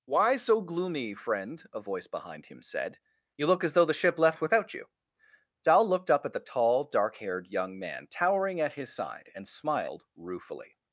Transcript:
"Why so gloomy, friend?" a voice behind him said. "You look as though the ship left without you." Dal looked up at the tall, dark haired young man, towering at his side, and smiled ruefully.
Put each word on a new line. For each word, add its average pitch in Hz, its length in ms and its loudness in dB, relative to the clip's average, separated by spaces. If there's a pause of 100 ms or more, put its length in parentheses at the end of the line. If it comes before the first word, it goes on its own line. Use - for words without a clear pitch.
"Why 196 300 4
so 226 260 2
gloomy, 165 520 -4
friend?" 107 580 -4
a 113 80 -8
voice 98 280 -6
behind 80 400 -10
him 65 160 -18
said. 78 340 -6 (400)
"You 147 80 -2
look 180 180 4
as 160 100 -2
though 175 120 6
the 151 80 0
ship 165 240 2
left 160 240 4
without 196 320 0
you." - 140 -12 (760)
Dal 185 260 6
looked 185 220 0
up 147 160 4
at 123 80 -4
the - 60 -4
tall, 123 460 2
dark 110 320 0
haired 92 340 -6
young 95 280 -4
man, 73 320 -10
towering 190 520 -2
at 143 180 -4
his 135 140 -10
side, - 420 -8
and 98 100 -12
smiled 98 600 -6 (100)
ruefully. 85 640 -12 (160)